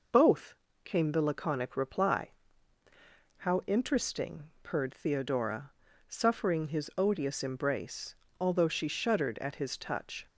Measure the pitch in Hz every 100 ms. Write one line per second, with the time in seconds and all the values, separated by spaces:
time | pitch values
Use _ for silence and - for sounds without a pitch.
0 | _ 240 311 156 - - _ _ - 180
1 | 156 156 151 143 175 135 127 - 135 -
2 | 190 113 - _ _ _ _ _ _ -
3 | - - _ _ 180 185 - 208 254 254
4 | - - - 160 151 - - 160 135 -
5 | 156 143 131 131 110 110 139 _ _ _
6 | _ - 226 226 196 165 151 151 143 -
7 | 202 190 139 - 135 131 139 120 - -
8 | - - _ _ 185 180 165 - 151 -
9 | 240 208 135 107 139 - 135 - - 143
10 | - - -